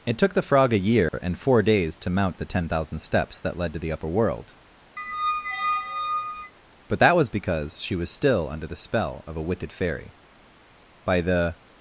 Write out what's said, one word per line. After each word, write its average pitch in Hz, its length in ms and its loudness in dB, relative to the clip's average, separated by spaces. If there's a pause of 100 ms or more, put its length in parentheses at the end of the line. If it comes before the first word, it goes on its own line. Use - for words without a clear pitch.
It 113 120 0
took 190 160 2
the 185 80 2
frog 135 320 4
a 107 60 4
year 95 400 2
and 90 180 -2
four 123 240 4
days 95 380 4
to - 100 -2
mount 92 280 0
the 80 80 -6
ten 87 220 -2
thousand 78 320 -2
steps - 420 -2
that - 160 -4
led 85 160 -4
to 82 60 -6
the 78 120 -4
upper 78 160 -6
world, 85 480 0 (2250)
but 101 100 -2
that 151 160 6
was 156 140 2
because 80 500 -4
she - 160 -4
was 85 140 -2
still 101 400 0
under 78 180 -8
the 76 80 -10
spell 76 500 -4
of 80 120 -10
a 78 40 -4
wicked 82 300 -4
fairy. - 420 -6 (920)
By 92 160 2
the 87 340 2 (240)